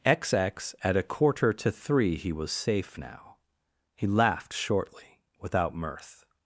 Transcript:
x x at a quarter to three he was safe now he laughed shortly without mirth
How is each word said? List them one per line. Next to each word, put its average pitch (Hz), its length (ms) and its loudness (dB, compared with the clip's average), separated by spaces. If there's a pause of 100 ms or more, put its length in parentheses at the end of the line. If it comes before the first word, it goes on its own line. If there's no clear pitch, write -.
x - 300 2
x 95 400 -2 (100)
at 95 140 2
a 92 60 2
quarter 135 500 2
to - 180 -2
three 113 440 0
he 82 160 -4
was 78 200 -4
safe - 480 -4
now - 380 -16 (640)
he 107 100 -2
laughed 104 460 2
shortly - 720 -4 (180)
without 87 340 0
mirth 80 520 -10 (180)